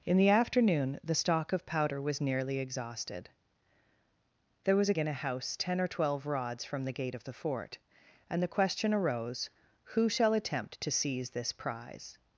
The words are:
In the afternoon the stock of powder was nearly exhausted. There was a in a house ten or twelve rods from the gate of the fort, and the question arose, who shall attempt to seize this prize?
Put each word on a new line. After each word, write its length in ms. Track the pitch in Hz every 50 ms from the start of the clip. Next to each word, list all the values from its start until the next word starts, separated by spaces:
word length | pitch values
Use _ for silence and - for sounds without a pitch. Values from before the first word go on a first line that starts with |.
| _
In 120 | - 180
the 120 | 190 196 196
afternoon 680 | 202 220 240 - - 254 233 214 170 147 135 135 139 - -
the 120 | 160 165
stock 380 | - - - 170 160 156 - 190
of 120 | 175 -
powder 360 | - 165 160 151 - 139 139
was 180 | 139 147 143 -
nearly 380 | 147 135 131 131 131 135 135
exhausted. 720 | 135 135 131 127 131 120 117 117 - - - - 90 - - _ _ _ _ _ _ _ _ _ _ _ _ _ _ _ _ _ _ _ _ _ _ _ _ _ _ _
There 120 | 196 196
was 140 | 196 202 202
a 60 | 196
in 100 | 160 156
a 60 | 151 143
house 420 | - - 139 127 131 - - -
ten 240 | - - 180 180 180
or 60 | 185
twelve 380 | 175 - - 160 143 143 139 135
rods 380 | 147 147 135 123 120 123 123 -
from 200 | - - 135 131
the 80 | 131
gate 240 | 127 - 131 127 123
of 100 | 120 -
the 80 | -
fort, 460 | 123 - - 160 135 113 92 - - - _ _ _ - _ - _ _ _ _
and 120 | - 175
the 60 | 180
question 460 | 175 - - 190 185 - - - 214 214
arose, 560 | 208 185 151 123 117 113 120 127 - - - _ _ _ _ _ _ _ - -
who 160 | 226 226 220
shall 240 | - - 233 214 220
attempt 460 | 220 214 - 160 127 104 - - _
to 120 | - 151
seize 380 | - - - 143 131 127 127 -
this 220 | - 120 117 -
prize? 680 | - - - 135 117 113 120 123 - - - - - _ _ _ _